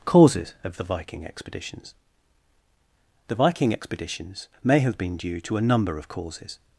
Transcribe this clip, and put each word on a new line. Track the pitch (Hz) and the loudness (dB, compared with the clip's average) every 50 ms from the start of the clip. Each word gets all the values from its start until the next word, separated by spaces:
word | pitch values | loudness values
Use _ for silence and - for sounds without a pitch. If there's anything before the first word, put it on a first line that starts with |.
| _ | _
Causes | - - 175 165 135 - 87 82 - - _ - | 6 8 10 10 10 8 2 -8 -8 -14 _ -10
of | 95 87 | -10 -8
the | - 92 | -8 -6
Viking | 90 92 85 78 - - 78 80 | -6 -6 -6 -6 -12 -14 -12 -14
Expeditions | - _ - - - - 95 - - - - - - _ _ _ _ _ _ _ _ _ _ _ _ _ _ _ _ _ _ _ _ _ _ _ _ _ _ _ | -14 _ -14 -16 -12 -12 -12 -12 -12 -14 -14 -18 -20 _ _ _ _ _ _ _ _ _ _ _ _ _ _ _ _ _ _ _ _ _ _ _ _ _ _ _
The | - 117 | -8 0
Viking | 101 135 175 170 - 143 117 | 2 2 2 4 2 2 0
expeditions | - - - - - 85 85 - - - 85 90 95 - - _ _ _ - | 0 0 -4 -10 -8 -8 -8 -10 -10 -12 -12 -14 -14 -16 -18 _ _ _ 2
may | 123 143 151 | 2 4 4
have | 131 127 107 | 4 0 -2
been | - 95 90 90 | -2 -6 -6 -6
due | 85 - 87 85 85 | -6 -6 -6 -6 -6
to | - - 107 | -6 -4 -2
a | 104 | 0
number | 110 120 123 117 107 90 80 | 2 2 2 2 2 0 -4
of | 76 - | -6 -10
causes. | _ - 90 85 82 - - - - - _ _ _ _ | _ -12 -10 -10 -10 -12 -14 -16 -18 -20 _ _ _ _